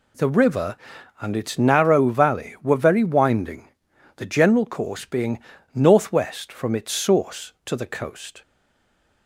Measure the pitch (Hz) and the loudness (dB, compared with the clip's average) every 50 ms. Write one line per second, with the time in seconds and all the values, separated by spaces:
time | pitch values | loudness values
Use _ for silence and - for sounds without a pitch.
0 | _ _ _ - 147 139 139 208 269 247 147 98 85 87 - _ - - - - | _ _ _ -4 -4 0 2 4 2 2 2 -2 -6 -6 -8 _ -20 -20 -20 -20
1 | - - _ - - 104 104 110 104 - - - 120 127 139 151 160 160 156 147 | -20 -20 _ -10 -8 -6 -6 -6 -6 -6 -2 0 2 4 4 4 4 4 4 4
2 | 135 123 117 127 143 151 123 85 - - - - - 131 143 131 135 160 180 233 | 4 2 2 2 2 2 2 -4 -8 -14 -20 -10 -2 -2 0 2 4 2 2 2
3 | 226 175 143 147 135 135 117 107 90 80 80 73 - _ _ _ _ _ _ _ | 0 0 2 2 2 2 2 0 -2 -6 -10 -16 -18 _ _ _ _ _ _ _
4 | _ _ _ - - 101 - 143 156 196 226 240 220 - - - 117 - - - | _ _ _ -14 -12 -6 0 2 4 4 4 2 0 -4 -6 -8 -8 -8 -8 -12
5 | - _ - 123 117 117 117 - _ - - _ _ _ _ 127 135 160 202 208 | -12 _ -6 -4 -4 -4 -6 -8 _ -20 -20 _ _ _ _ 2 6 6 6 6
6 | - - 180 151 - - - - - - - - - 117 113 110 - - - - | 4 0 -4 -4 -4 -4 -10 -18 -18 -18 -14 -8 -6 -4 -4 -6 -6 -8 -8 -6
7 | - - 196 175 - - - - - - _ _ _ - 147 123 117 - - - | 0 2 2 2 0 -4 -14 -16 -18 -18 _ _ _ -10 -8 -8 -8 -12 -10 -12
8 | 104 73 - - - - _ - _ _ _ _ _ _ _ _ _ _ _ _ | -12 -12 -12 -16 -20 -20 _ -20 _ _ _ _ _ _ _ _ _ _ _ _
9 | _ _ _ _ _ | _ _ _ _ _